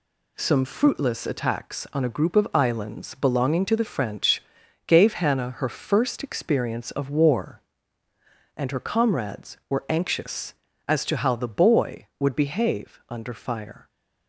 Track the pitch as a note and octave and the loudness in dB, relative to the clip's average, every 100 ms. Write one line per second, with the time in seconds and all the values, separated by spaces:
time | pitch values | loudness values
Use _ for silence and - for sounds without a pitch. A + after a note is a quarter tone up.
0 | _ _ _ - - C#3 C3 - C#4+ - | _ _ _ -10 0 0 0 2 2 2
1 | C3+ A2+ - - C#3 F#2 - - - C#3+ | -2 -2 -6 -4 -2 -4 -8 -12 -6 -2
2 | B2 A2 E3 G#3 G#3 D#3 B2+ A#2 G#2+ A2+ | -2 0 2 2 2 2 2 0 -6 -8
3 | - - C3+ B2 B2+ E3 F#3+ A3 A3 - | -12 0 2 2 2 2 0 0 0 -2
4 | A#2 G#2 - - _ _ _ _ - E3 | -4 0 0 0 _ _ _ _ 4 6
5 | G#3+ - E3 C3+ B2+ B2 B2+ - - G3+ | 6 4 0 0 -2 -4 -6 -6 0 2
6 | B3+ - C4+ - - C#3 A#2+ A#2 - - | 2 -6 -10 -10 -2 0 0 -4 -6 -6
7 | C3+ D3 D#3+ A#2 - - _ _ _ _ | -2 4 4 4 -2 -14 _ _ _ _
8 | _ _ _ _ _ - C3+ C3+ - A3+ | _ _ _ _ _ -6 -4 -4 -2 2
9 | A#3+ D3 G#2 - - - _ C3+ - D#3+ | 2 2 -2 -8 -14 -20 _ -4 0 -2
10 | F3+ - - - - _ _ _ - D3+ | 0 -6 -6 -10 -12 _ _ _ -2 -2
11 | - C#3 C3 A#2+ A#2+ G#2+ G#3 G#3 G#2 - | 0 0 0 0 -2 4 6 6 2 -8
12 | - _ C#3 B2+ C#3+ E3+ A#3 G#2+ - - | -20 _ -2 0 -2 0 0 -2 -6 -20
13 | _ A#2 A2+ A#2 - A2+ G#2+ - _ _ | _ -8 -8 -8 -6 -6 -6 -16 _ _
14 | _ _ | _ _